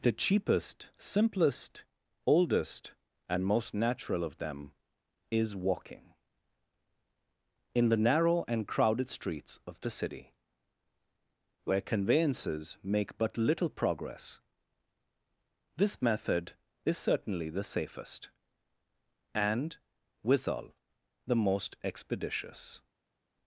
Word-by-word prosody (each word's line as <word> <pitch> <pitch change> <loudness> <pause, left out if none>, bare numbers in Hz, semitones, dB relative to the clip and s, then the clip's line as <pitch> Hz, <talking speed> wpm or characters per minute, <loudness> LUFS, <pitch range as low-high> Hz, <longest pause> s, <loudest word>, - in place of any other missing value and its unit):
The 120 - +6
cheapest, 195 - +2
simplest, 200 - +3 0.4
oldest, 175 +3 +2 0.3
and 90 +1 0
most 105 +3 +1
natural 115 -5 0
of 80 -4 -6
them 70 -1 -7 0.6
is 110 -2 +1
walking. 95 -1 -4 1.6
In 120 -1 +5
the 115 -1 +4
narrow 165 +9 +4
and 115 -3 -1
crowded 120 +4 +2
streets 75 -3 -3
of - - -12
the - - -3
City, - - -3 1.3
where 95 +1 +2
conveyances 100 - +1
make 105 +1 -2
but 110 0 -1
little 155 +9 +2
progress, - - -3 1.4
this 200 +3 +3
method 105 -7 0 0.3
is - - +3
certainly 85 -6 +3
the 95 +5 -3
safest, - - -3 1.0
and, 110 +10 0 0.5
withal, - - +1 0.6
the 125 - +3
most 100 -4 +1
expeditious. - - -4
110 Hz, 95 wpm, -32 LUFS, 95-135 Hz, 1.6 s, The